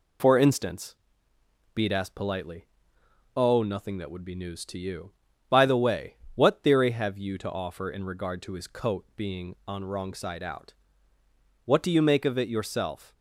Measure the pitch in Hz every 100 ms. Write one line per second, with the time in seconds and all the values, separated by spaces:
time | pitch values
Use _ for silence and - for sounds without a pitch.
0 | _ _ 135 127 139 131 92 87 - _
1 | _ _ _ _ _ _ _ - 107 98
2 | 92 - 101 95 80 85 _ _ _ _
3 | _ _ _ - 123 120 107 98 104 98
4 | 76 90 90 90 90 82 - 92 92 87
5 | 90 _ _ _ _ 131 135 127 120 90
6 | - _ - - 160 - 147 139 127 117
7 | 104 98 98 95 98 92 90 - 95 98
8 | 95 92 95 90 - 92 - - 120 92
9 | _ - 101 92 87 - - 98 95 98
10 | 95 90 95 85 87 - - _ _ _
11 | _ _ _ _ _ _ - 151 185 165
12 | 151 143 139 123 120 110 104 120 90 71
13 | - _